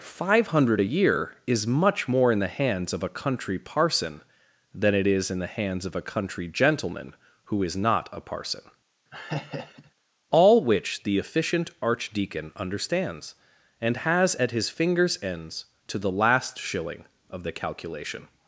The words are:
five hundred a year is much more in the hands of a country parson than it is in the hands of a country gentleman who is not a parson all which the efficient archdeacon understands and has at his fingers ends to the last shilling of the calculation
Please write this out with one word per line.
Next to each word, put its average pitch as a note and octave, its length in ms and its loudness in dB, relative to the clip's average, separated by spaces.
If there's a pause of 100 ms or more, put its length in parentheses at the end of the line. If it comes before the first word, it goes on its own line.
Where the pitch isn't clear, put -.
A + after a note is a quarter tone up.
five G#3 460 2
hundred A#2 340 4
a G2 60 4
year A2 520 2 (120)
is A2 180 0
much E3+ 420 2
more B2+ 240 4
in G#2+ 60 2
the G2 180 -2
hands G2+ 380 -2
of E2+ 80 -4
a F2+ 80 -2
country A#2+ 480 -4
parson F2 640 -2 (500)
than G2+ 220 2
it G2 140 4
is F#2+ 240 2
in F#2 80 -2
the F2 140 -4
hands F#2 340 -4
of E2+ 80 -8
a E2+ 80 -4
country F#2+ 440 -6
gentleman E2+ 680 0 (300)
who G2+ 180 -2
is E2 120 -2
not G2+ 360 0
a F2 100 -10
parson - 480 -10 (1600)
all G3 320 8
which G#2+ 420 0
the G2+ 140 2
efficient D#3+ 520 -2 (120)
archdeacon G2+ 760 -2
understands G2 760 -4 (460)
and A#2 160 0
has F3 400 2
at B2 160 0
his A2+ 160 -2
fingers F3 560 0
ends E2 440 -8 (200)
to A2 100 -6
the G2 140 -2
last A2+ 460 2
shilling - 480 -8 (240)
of F2+ 140 -12
the E2+ 100 -4
calculation D#2 720 -8 (200)